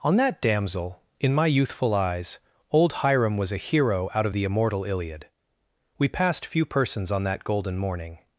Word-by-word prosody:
On - - +4
that 260 +2 +2
damsel, 95 -6 -1 0.2
in 135 - +2
my 155 +4 +3
youthful 135 -6 +2
eyes, 90 -3 -1 0.3
old 160 +2 +5
Hiram 125 -7 +2
was 100 -1 0
a 100 - -2
hero 105 - +1
out 110 0 +2
of 105 - -2
the 100 0 -1
immortal 100 -1 0
Iliad. 85 -6 -6 0.7
We 140 - +3
passed 180 +1 0
few 160 0 0
persons 115 - -1
on 100 0 0
that 95 0 -3
golden 100 -3 -3
morning. 85 -4 -6
105 Hz, 180 wpm, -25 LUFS, 95-135 Hz, 0.7 s, old